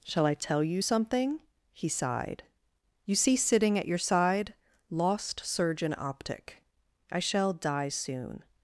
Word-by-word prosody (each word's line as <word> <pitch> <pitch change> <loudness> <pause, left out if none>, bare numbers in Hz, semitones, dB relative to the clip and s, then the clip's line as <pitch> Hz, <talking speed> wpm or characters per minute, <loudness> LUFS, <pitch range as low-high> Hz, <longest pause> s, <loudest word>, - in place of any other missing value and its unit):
"Shall 160 -3 +1
I 150 - +3
tell 150 0 0
you 175 +5 -1
something?" 255 +8 +1 0.3
he - - -5
sighed. - - -3 0.6
"You 200 -1 0
see 260 +5 +6
sitting 220 -5 +4
at 190 - -2
your 175 +1 -1
side 185 +3 +2 0.4
lost 180 +5 -1
surgeon 165 -4 -1
optic. 135 -1 -9 0.5
I 175 - -1
shall 195 +1 +1
die 145 -4 -2
soon. 135 -3 -6
180 Hz, 140 wpm, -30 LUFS, 155-210 Hz, 0.6 s, see